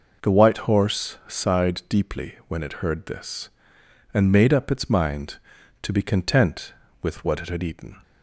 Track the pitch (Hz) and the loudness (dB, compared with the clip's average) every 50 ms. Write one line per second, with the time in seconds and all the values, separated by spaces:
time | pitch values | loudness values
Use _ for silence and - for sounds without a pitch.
0 | _ _ _ _ - 107 95 98 107 113 107 - - - 110 104 98 104 - - | _ _ _ _ -2 2 6 6 6 6 4 0 -2 2 2 2 2 0 -2 -6
1 | - - - - _ - - - - 104 92 90 90 90 90 - _ _ - 101 | -8 -12 -14 -18 _ -14 -12 -4 -2 0 2 2 2 0 -2 -4 _ _ 0 0
2 | 95 _ - - 65 - - - _ _ - 82 76 69 - - - 82 78 82 | 0 _ -6 -10 -10 -12 -14 -20 _ _ -8 -6 -6 -8 -8 -6 -4 -4 -4 -4
3 | - - - - - - - - - - _ _ _ _ _ _ _ _ _ _ | -6 -10 -12 -10 -10 -14 -14 -14 -14 -18 _ _ _ _ _ _ _ _ _ _
4 | _ _ - 107 98 95 98 101 110 131 151 131 - - 139 - - - 113 92 | _ _ 0 2 4 6 6 6 6 6 4 0 0 -2 -6 -6 -2 -2 0 0
5 | 82 76 71 73 71 - - - _ - - - - _ _ _ - - 98 101 | 0 -2 -4 -8 -10 -12 -16 -20 _ -20 -20 -20 -20 _ _ _ -10 -2 -2 -2
6 | - - 101 95 - - - 135 113 80 73 - - - - _ _ _ _ _ | 0 0 -2 -2 0 2 2 2 2 2 0 -8 -18 -18 -20 _ _ _ _ _
7 | - 85 - - - 82 76 76 - - 87 85 90 82 80 - - 57 - - | -6 -6 -6 -4 -4 -4 -2 -2 -4 -8 -6 -6 -6 -6 -8 -10 -16 -20 -20 -20
8 | _ _ _ _ | _ _ _ _